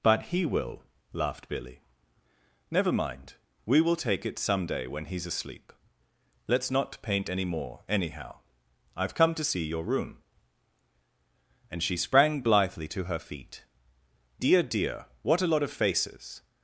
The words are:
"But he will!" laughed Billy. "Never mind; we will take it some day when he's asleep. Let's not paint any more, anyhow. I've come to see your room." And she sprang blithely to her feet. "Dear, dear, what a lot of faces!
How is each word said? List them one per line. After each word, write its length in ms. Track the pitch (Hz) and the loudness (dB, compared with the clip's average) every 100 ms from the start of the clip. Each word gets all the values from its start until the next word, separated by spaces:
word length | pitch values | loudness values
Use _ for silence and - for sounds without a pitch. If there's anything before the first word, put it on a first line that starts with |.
"But 200 | 110 110 - | 6 4 2
he 180 | 175 | -2
will!" 380 | 165 87 62 53 _ _ _ | 2 0 -2 -10 _ _ _
laughed 340 | 82 76 - - | -2 -2 -4 -8
Billy. 340 | 69 62 65 _ _ _ _ _ _ _ _ _ | -8 -8 -16 _ _ _ _ _ _ _ _ _
"Never 200 | 165 190 | 0 2
mind; 440 | 117 73 65 - - _ _ | 0 -2 -6 -16 -20 _ _
we 160 | - 143 | 2 4
will 140 | 165 | 4
take 300 | 170 120 95 | 0 0 -2
it 140 | 110 - | -2 -4
some 260 | - 98 | 0 0
day 220 | 85 73 64 | 0 -4 -4
when 180 | 73 | -6
he's 200 | 76 92 | -6 -6
asleep. 460 | 85 - - 64 - _ _ _ _ _ _ _ - | -6 -6 -8 -12 -18 _ _ _ _ _ _ _ 0
Let's 240 | 120 - | 0 2
not 300 | 131 139 - | -2 -2 -8
paint 280 | 110 101 95 | -2 -2 0
any 160 | 92 | -2
more, 400 | 92 82 65 58 - | -2 -2 -4 -10 -2
anyhow. 520 | 101 85 80 60 - _ _ _ _ _ - | -2 -2 -6 -12 -14 _ _ _ _ _ -4
I've 180 | 95 | -4
come 200 | - 165 | 2 2
to 100 | 160 | 2
see 220 | 151 90 78 | -2 -2 -2
your 180 | 80 | -2
room." 400 | 87 131 65 58 _ _ _ _ _ _ _ _ _ _ _ _ _ _ _ | 0 -2 -2 -10 _ _ _ _ _ _ _ _ _ _ _ _ _ _ _
And 140 | 85 | -6
she 140 | - 90 | -2 -2
sprang 440 | - 135 151 151 | 4 6 6 2
blithely 460 | 123 104 95 - 78 | 4 4 4 -2 -6
to 160 | 95 | -6
her 160 | 90 85 | -4 -4
feet. 460 | - 71 62 - _ _ _ _ _ _ _ _ | -6 -12 -12 -20 _ _ _ _ _ _ _ _
"Dear, 220 | 127 180 | 4 4
dear, 440 | 139 110 78 57 - _ | 4 0 0 -2 -12 _
what 200 | 110 170 | 0 2
a 60 | 180 | 2
lot 140 | 156 | 2
of 100 | 139 | 0
faces! 720 | - 104 85 - - - - _ _ | 0 0 2 -4 -10 -16 -16 _ _